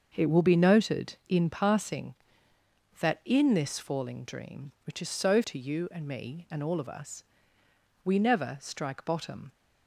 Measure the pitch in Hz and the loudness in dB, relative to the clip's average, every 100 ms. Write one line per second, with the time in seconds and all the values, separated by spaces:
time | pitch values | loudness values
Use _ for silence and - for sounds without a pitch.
0 | _ - 156 165 175 175 180 214 - - | _ -2 4 6 6 6 8 6 4 -4
1 | - - _ 180 170 - 202 214 - 143 | -4 -14 _ 0 2 0 0 0 -2 -8
2 | - - _ _ _ _ _ _ _ - | -10 -16 _ _ _ _ _ _ _ -2
3 | 160 - - 262 294 190 143 - - 135 | -2 -2 0 2 4 4 0 -6 -6 -4
4 | 123 123 123 127 - - 135 _ - - | -4 -10 -10 -12 -12 -14 -14 _ -14 -10
5 | 170 - 196 214 233 139 127 156 175 175 | -8 -2 4 4 2 -6 -6 -6 -6 -8
6 | 147 123 117 160 175 151 147 175 120 - | -8 -8 -8 -12 -10 -6 -2 -4 -4 -12
7 | 143 - _ _ _ _ _ _ _ _ | -14 -16 _ _ _ _ _ _ _ _
8 | 185 196 226 233 123 139 - - 143 131 | 0 2 2 2 0 -8 -12 -8 -8 -6
9 | - 165 - 135 135 _ _ _ | -4 -4 -4 -14 -16 _ _ _